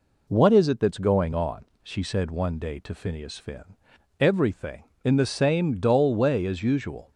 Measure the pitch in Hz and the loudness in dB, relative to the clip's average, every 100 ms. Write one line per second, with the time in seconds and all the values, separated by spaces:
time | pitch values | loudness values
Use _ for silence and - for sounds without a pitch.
0 | _ _ _ 101 180 220 156 131 104 98 | _ _ _ 4 6 6 4 0 0 0
1 | 98 98 85 82 82 53 - _ - - | 2 2 2 -2 -4 -8 -18 _ -10 -8
2 | 92 101 85 82 92 80 82 71 - 85 | -4 -2 -2 -2 -4 -4 -8 -10 -12 -8
3 | 98 78 73 - - 67 - - _ _ | -8 -8 -10 -14 -14 -16 -18 -20 _ _
4 | _ _ 147 196 123 - 78 67 _ _ | _ _ 0 2 -2 -2 -12 -14 _ _
5 | 127 135 131 - 143 165 175 104 117 123 | 0 2 0 0 0 2 -2 0 2 4
6 | 147 107 135 123 92 90 110 139 90 64 | 2 2 0 0 -2 -2 0 -2 -4 -12
7 | - | -16